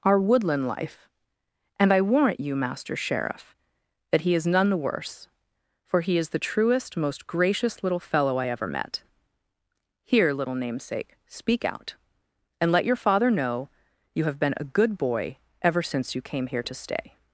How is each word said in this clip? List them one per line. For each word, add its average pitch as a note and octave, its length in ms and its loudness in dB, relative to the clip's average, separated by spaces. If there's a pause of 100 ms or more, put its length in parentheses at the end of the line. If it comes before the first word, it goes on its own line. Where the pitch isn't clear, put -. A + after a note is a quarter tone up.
"Our G3 160 6
woodland F#3+ 480 2
life; - 440 -8 (680)
and G3 140 6
I F#3+ 80 6
warrant A3+ 380 2
you, C#3+ 160 -4
Master C3+ 400 -4
Sheriff, - 600 -4 (540)
that D#3+ 120 2
he F3 120 2
is E3 140 0
none F#3 240 4
the F3 120 -2
worse, - 440 -8 (580)
for F3 160 2
he E3+ 160 0
is E3 120 0
the D#3 100 -2
truest, A#3+ 580 0
most D3 300 -4
gracious F#3+ 560 0
little F3+ 160 -2
fellow C#3 380 0
I B2+ 100 -2
ever A#2+ 200 -4
met. - 360 -6 (1040)
Here, F#3 260 2
Little C3+ 220 -4
Namesake, B2 720 -8
speak - 400 -2
out, - 300 -8 (680)
and E3+ 100 2
let F3 140 2
your B3 100 2
father G#3+ 340 2
know C3 380 0 (460)
you D#3+ 100 -2
have D3 160 -2
been C#3+ 160 2
a D3 80 -6
good G3+ 320 0
boy A#2 400 -2 (260)
ever E3+ 200 2
since - 340 -4
you B2+ 60 -4
came C3 240 -6
here B2 180 -4
to B2+ 100 -10
stay." - 420 -8 (180)